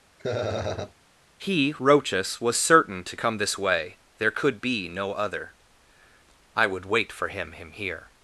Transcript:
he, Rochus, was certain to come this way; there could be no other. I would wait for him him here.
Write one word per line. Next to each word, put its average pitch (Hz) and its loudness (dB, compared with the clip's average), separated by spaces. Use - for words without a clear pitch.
he, 151 2
Rochus, 131 4
was 117 0
certain 101 4
to - -10
come 113 -2
this 101 -2
way; 92 0
there 110 2
could 123 0
be 113 -2
no 98 -4
other. 90 -6
I 110 4
would 92 -4
wait 101 0
for - -4
him 85 -8
him 82 -16
here. 92 -8